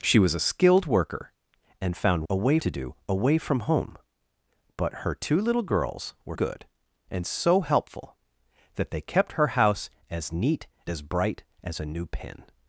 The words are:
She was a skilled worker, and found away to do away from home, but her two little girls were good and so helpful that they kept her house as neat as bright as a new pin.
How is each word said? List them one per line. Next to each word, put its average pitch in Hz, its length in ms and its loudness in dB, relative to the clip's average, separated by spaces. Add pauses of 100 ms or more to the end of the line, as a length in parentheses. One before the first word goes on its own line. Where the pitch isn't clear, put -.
She - 180 4
was 90 140 4
a 85 60 -2
skilled 180 460 4
worker, 107 460 0 (480)
and 90 180 -2
found 87 300 2
away 110 300 2
to 95 120 0
do 65 240 -8 (120)
away 113 300 2
from 135 240 -2
home, 127 360 -2 (760)
but 85 180 -2
her 80 220 -4
two - 260 0
little 233 220 0
girls 82 520 -2 (100)
were 85 120 -8
good - 340 -4 (440)
and 92 160 -4
so 180 360 2
helpful - 560 -2 (580)
that - 160 -2
they 78 100 -4
kept - 320 0
her 151 140 2
house 107 420 2 (200)
as 82 220 -6
neat 123 360 -2 (220)
as 78 120 -6
bright 87 420 -2 (200)
as 82 160 -6
a 78 60 -4
new 80 200 -6
pin. - 380 -8 (240)